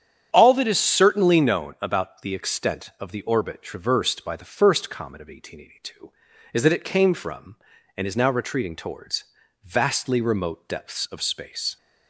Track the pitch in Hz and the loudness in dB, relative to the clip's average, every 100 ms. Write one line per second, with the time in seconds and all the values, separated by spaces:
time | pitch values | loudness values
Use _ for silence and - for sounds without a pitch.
0 | _ _ _ 170 233 262 226 196 - - | _ _ _ 8 8 6 2 0 0 4
1 | 190 208 180 170 131 92 73 - 101 98 | 4 6 4 4 4 2 -4 -8 -2 -2
2 | 92 _ 104 95 - - 107 80 - _ | -4 _ -8 -6 -6 -4 -4 -4 -12 _
3 | 98 104 - 113 87 80 - 95 92 127 | -10 -8 0 0 0 -10 -14 -8 -2 0
4 | 90 - - 82 - - 202 160 - - | 0 -4 -8 -10 -12 4 4 4 -6 -12
5 | 71 67 76 73 - 78 71 - - - | -14 -14 -18 -20 -20 -20 -20 -18 -20 -18
6 | - _ _ _ - 117 120 123 - 185 | -20 _ _ _ -6 0 2 0 -2 2
7 | 190 175 - 64 76 - _ _ _ - | 2 2 -6 -10 -16 -20 _ _ _ -8
8 | 95 104 131 123 - 139 95 80 - 73 | -4 0 0 0 -4 -6 -6 -8 -10 -10
9 | - - - _ _ _ 92 120 135 - | -10 -10 -10 _ _ _ -4 0 0 -2
10 | - 127 113 104 87 80 _ 85 - - | -2 0 0 0 -2 -6 _ -8 -8 -10
11 | - - - - 71 - - - _ _ | -10 -6 -6 -6 -12 -10 -10 -10 _ _